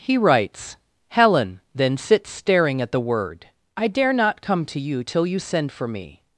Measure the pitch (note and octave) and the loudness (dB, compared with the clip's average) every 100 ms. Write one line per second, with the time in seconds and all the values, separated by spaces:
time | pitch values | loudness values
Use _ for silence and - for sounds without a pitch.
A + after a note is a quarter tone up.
0 | - C4 G3+ B2+ G2+ - - - _ _ | 0 2 4 4 2 -8 -18 -18 _ _
1 | _ - A3+ E3 G2 F#2 _ - C3 C3+ | _ 4 6 4 0 -8 _ -2 -2 -2
2 | - G#3+ - - - F3+ D#3 C3 A#2+ C3 | 2 2 2 -8 2 2 2 0 -2 -2
3 | A#2+ A#2 F#2 E2 - _ _ - A3 A3+ | 0 -2 -2 -10 -20 _ _ -6 -4 0
4 | C4+ B3+ G#3+ - - F#3 D3+ D3 C#3+ C3 | 0 2 0 -2 -2 -2 -2 -8 -6 -6
5 | B2 E3+ F3+ F#3 - E3+ C#3+ - A#2+ G#2+ | -2 -2 -2 -4 -4 -4 -4 -6 -8 -8
6 | E2 D#2+ _ | -12 -20 _